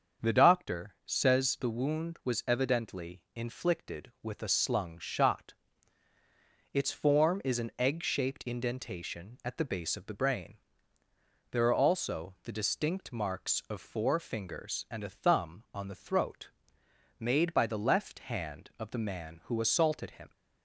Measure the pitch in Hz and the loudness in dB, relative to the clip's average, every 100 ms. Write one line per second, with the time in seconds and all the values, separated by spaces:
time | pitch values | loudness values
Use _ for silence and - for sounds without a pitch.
0 | _ _ 113 110 151 185 - 87 101 _ | _ _ 2 8 8 6 0 -6 -6 _
1 | - - 131 131 135 - 123 113 139 156 | -8 0 2 4 2 -2 -2 0 -2 -2
2 | 165 170 131 117 - 123 131 120 113 95 | -4 -6 -4 -2 0 0 2 0 -2 -8
3 | 85 90 _ - 117 - 175 170 - 78 | -8 -12 _ -8 -8 -2 0 0 -4 -10
4 | - _ 110 104 110 - - 113 87 82 | -10 _ -8 -6 -2 -2 0 0 -2 -10
5 | - - 135 98 - _ _ _ _ _ | -8 2 2 2 -8 _ _ _ _ _
6 | _ _ _ _ _ _ _ 139 - - | _ _ _ _ _ _ _ -2 -2 0
7 | 147 147 160 196 135 117 117 - 127 165 | 4 6 4 2 0 0 -2 0 0 0
8 | - - 131 - - 120 120 127 - 90 | -2 0 -2 -2 -6 -2 -2 -4 -6 -8
9 | - 85 95 123 131 - 151 92 82 101 | -6 -10 -12 -8 -8 -4 -2 -2 -2 -6
10 | - 101 135 113 85 - _ _ _ _ | -8 -2 0 0 -6 -18 _ _ _ _
11 | _ _ _ _ _ 123 117 104 143 185 | _ _ _ _ _ 2 4 6 4 4
12 | - 85 90 - - 110 101 - 156 185 | -2 -4 -6 -10 -8 -4 -4 -2 -2 -2
13 | - 120 101 92 - - _ 101 - 113 | -6 -4 -2 -2 -2 -4 _ -8 -6 -2
14 | 117 165 - 117 92 78 - - - 113 | 0 0 -2 -6 -6 -8 -8 -10 -8 -8
15 | 101 - 175 147 80 87 _ 101 98 95 | -8 0 4 4 0 -10 _ -8 -6 -8
16 | - 185 87 - - _ _ _ _ _ | 0 0 0 -6 -20 _ _ _ _ _
17 | _ _ 113 139 170 139 113 107 110 180 | _ _ 0 2 4 2 2 2 2 2
18 | - - - 107 78 78 - - 110 120 | 0 -18 -6 -4 -4 -8 -16 -10 -6 -2
19 | 107 90 80 82 - 113 113 - 160 151 | -2 -4 -8 -14 -4 -2 0 2 2 2
20 | 98 - - _ _ _ | -8 -10 -18 _ _ _